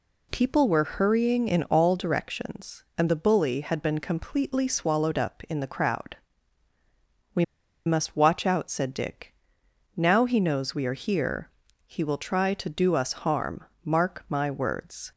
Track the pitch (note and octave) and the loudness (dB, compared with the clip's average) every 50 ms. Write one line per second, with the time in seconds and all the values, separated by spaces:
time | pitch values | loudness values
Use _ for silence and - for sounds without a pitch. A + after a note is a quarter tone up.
0 | _ _ _ _ _ _ - - A#3+ B3+ - D4 C#4+ A3 E3+ D#3 D#3 - - - | _ _ _ _ _ _ -2 -2 -2 2 4 2 4 4 4 2 2 0 0 0
1 | G3 G3+ A3 A3+ A#3 A#3+ A#3+ A#3+ A#3+ G#3 F3+ E3+ - - - D#3 E3 F3 F#3 F3+ | 2 2 4 2 2 2 0 0 0 2 2 0 2 4 4 4 4 4 2 0
2 | - E3+ D3 - - - - - - - - - - - - - _ _ _ - | 0 -2 -2 -2 -2 -6 -10 -10 -8 -10 -10 -12 -12 -14 -16 -16 _ _ _ 0
3 | E3+ D#3 E3 D#3 - G#3+ A3 G#3 D#3+ C3+ B2 C3+ D3 - E3 D#3 - D#3 D3+ D3+ | 2 2 2 2 4 4 4 4 4 2 0 -2 -2 -4 -4 -2 0 0 -2 0
4 | - - E3+ E3 - - - C#4 C#4 - - C4 C4+ B3+ - - - E3 D#3 D#3 | -2 -2 -4 -4 -4 -4 -2 -2 -2 0 0 -2 0 0 -2 -2 0 0 0 2
5 | D3+ D#3+ D#3 D3+ A#2+ G2 _ _ - - D#3+ D3 C3+ C#3 - - D#3+ B2+ A2+ - | 0 0 0 0 -2 -2 _ _ -8 -6 -4 -4 -4 -4 -4 -2 -2 -2 -2 -4
6 | - - - - _ _ _ _ _ _ _ _ _ _ _ _ _ _ _ _ | -8 -16 -18 -20 _ _ _ _ _ _ _ _ _ _ _ _ _ _ _ _
7 | _ _ _ _ _ _ _ F3+ E3+ _ _ _ _ _ _ _ _ E3 E3 D#3 | _ _ _ _ _ _ _ 0 0 _ _ _ _ _ _ _ _ 0 0 0
8 | - - - D3 D3+ D#3 E3+ - - F#3+ F#3 E3 - - - - C#3 C3 C3 - | -2 -4 2 4 4 4 4 4 0 0 0 0 -2 -6 -4 -4 -4 -4 -2 -6
9 | A#2 - - _ - - _ _ _ _ _ _ _ _ _ _ _ _ _ F3+ | -6 -6 -8 _ -20 -20 _ _ _ _ _ _ _ _ _ _ _ _ _ 0
10 | E3 E3+ F#3 A3+ B3+ B3 B3 A3 F#3 E3 C#3+ C3+ C3+ - - D3 C3+ B2 C3+ - | 2 4 4 4 2 2 2 2 2 2 0 0 -2 -4 -4 -4 -2 -2 -4 -4
11 | - - G3+ E3+ B2+ A#2 - - - - _ _ _ _ _ _ _ _ - - | -4 -2 0 0 0 -2 -2 -4 -8 -12 _ _ _ _ _ _ _ _ -6 -4
12 | D#3+ D3 C#3+ - - - G3 F#3 F#3+ F#3+ G3 - - F3 D3+ - F3+ F#3 E3+ C#3 | -2 -2 -2 -4 -4 -4 -2 0 0 0 -2 -4 -6 -10 -2 2 2 2 2 2
13 | B2+ - - - - D#3+ D3+ B2+ - C#2 - - - _ _ _ _ D3 D#3 E3 | 0 -2 -6 -4 -2 0 0 0 -2 -4 -8 -10 -14 _ _ _ _ 0 2 2
14 | F3 F#3 - - - - D#3 C#3+ C#3+ C#3+ C3+ - C3 G2 A#1+ G1+ - - - - | 2 0 -4 -12 -8 -4 -2 -2 -2 -2 -2 -2 -2 -2 -2 -4 -8 -12 -14 -12
15 | - - _ | -12 -12 _